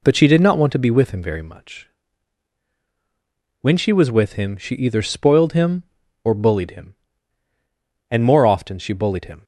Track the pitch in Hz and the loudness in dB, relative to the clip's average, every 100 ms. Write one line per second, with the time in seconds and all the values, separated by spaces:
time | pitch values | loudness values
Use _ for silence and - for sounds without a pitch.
0 | - - 147 160 196 160 147 139 123 120 | 0 2 4 4 4 2 0 0 0 0
1 | 127 95 87 80 80 - - - _ _ | 0 -4 -8 -10 -12 -20 -20 -20 _ _
2 | _ _ _ _ _ _ _ _ _ _ | _ _ _ _ _ _ _ _ _ _
3 | _ _ _ _ _ _ 131 175 - 196 | _ _ _ _ _ _ -2 0 0 2
4 | 135 113 104 - 98 101 - 127 127 110 | 2 2 0 -4 -6 -8 -10 -4 -2 -2
5 | - - 143 151 165 165 170 180 - _ | -4 -2 2 2 2 0 -2 -4 -10 _
6 | _ _ 117 104 113 104 90 - 87 _ | _ _ -4 0 0 0 -6 -12 -20 _
7 | _ _ _ _ _ _ _ _ _ _ | _ _ _ _ _ _ _ _ _ _
8 | _ 120 117 147 117 95 - - - 95 | _ 0 2 4 4 2 -4 -12 -10 -4
9 | 107 90 - 76 | -4 -4 -10 -20